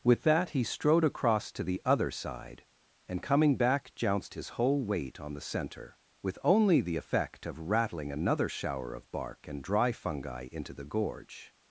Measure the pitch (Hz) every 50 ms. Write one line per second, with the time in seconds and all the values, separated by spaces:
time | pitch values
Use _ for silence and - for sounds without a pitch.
0 | _ 123 120 - - 156 151 165 180 - - 135 117 - - - - 147 156 170
1 | 160 143 - - - 120 110 107 - - _ - 92 85 90 - _ 127 139 127
2 | 95 69 - - - 73 64 58 57 57 57 - _ _ _ _ _ _ _ _
3 | _ - 92 90 - - 139 147 156 147 135 95 120 123 135 143 _ - _ -
4 | 120 104 98 101 - - - - - - - - 120 131 143 143 123 98 104 87
5 | 69 64 - - 78 73 73 71 - - - 98 73 69 - 64 58 60 - _
6 | _ _ _ _ - 95 - - - 139 190 220 214 202 175 139 92 87 82 80
7 | - - - 107 78 - - - - 87 71 73 80 82 104 113 117 107 - 80
8 | 73 71 71 73 82 107 151 147 110 82 - - - 80 69 67 62 60 60 58
9 | - _ - 80 65 58 55 _ - - 73 71 69 92 101 104 120 127 117 -
10 | - 90 78 71 64 69 62 62 64 64 - 80 73 - 69 69 71 76 98 110
11 | 107 80 62 - 53 - - - - - _ _ _ _